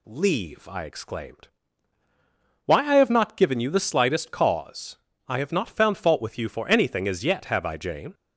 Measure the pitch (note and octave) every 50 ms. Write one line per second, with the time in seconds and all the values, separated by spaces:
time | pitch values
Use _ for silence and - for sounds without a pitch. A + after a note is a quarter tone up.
0 | _ - A2 C#3 F#3+ G3+ D#3+ A#2 F2+ D#2 - - - - F#2+ F#2 E2 D2+ - -
1 | - - - D#2+ D2 C2+ C2+ _ - _ _ _ _ _ _ _ _ _ _ _
2 | _ _ _ _ _ _ _ _ _ _ _ _ _ - D3 A3 C#4+ D4 C#4+ C#4
3 | C4+ - A#3 A#3 G#3+ - _ - G3 C#3+ C3 A#2+ A#2 C#3 E3 G3 - - - C#3
4 | A#2+ B2+ D3 D#3+ - - - - E3 A2+ F2 D#2 C#2+ - - - - - - _
5 | _ _ _ _ _ - B2+ B2+ C#3+ - E3 F3 A#3 - - - A3 G#3+ G3+ -
6 | - E3+ D#3+ - A2+ G#2 - - A2+ G#2 - A2+ A2 - G3+ A#3+ F#3 - - F#2+
7 | F#2+ G2+ F#2 F2 G#2+ D#3 F#3+ - - - A2+ G2 E2 E2 D#2+ D#2+ - F2+ D#2+ D2
8 | E2 D#3 G3 _ _ _ _